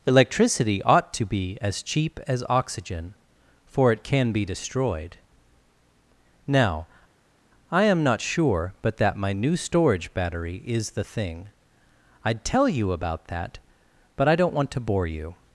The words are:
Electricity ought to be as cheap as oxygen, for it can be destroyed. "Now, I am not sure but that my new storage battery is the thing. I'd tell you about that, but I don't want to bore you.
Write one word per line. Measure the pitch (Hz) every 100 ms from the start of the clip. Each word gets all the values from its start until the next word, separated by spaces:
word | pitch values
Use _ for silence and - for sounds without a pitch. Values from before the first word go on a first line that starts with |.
| -
Electricity | 131 127 - 233 - 110 98
ought | - 160 -
to | -
be | 107 104 90 95
as | 101 -
cheap | - 156 156 - -
as | 127 -
oxygen, | 123 - - - 85 87 - _ _ _ _ _
for | - 127
it | 110
can | - 139 120
be | 104
destroyed. | 98 90 - 127 131 80 82 - _ _ _ _ _ _ _ _ _ _ _ _ -
"Now, | 139 110 80 80 - _ _ _ _ _ _ _
I | 170
am | 214 180
not | 147 110
sure | - - 156 87 90 -
but | 113 -
that | 104 90
my | 98
new | 98 127 175
storage | - 170 160 92 -
battery | - 87 85 85 90
is | - 117 107
the | -
thing. | 95 - 95 82 101 _ _ _ _ _ _ _
I'd | 107 113
tell | - 254 277
you | 143 101
about | 85 85 80 -
that, | 85 87 - _ _ _ _ _ -
but | 143
I | 170
don't | 180
want | 147 139
to | 135
bore | 113 98 87
you. | 78 78 87 _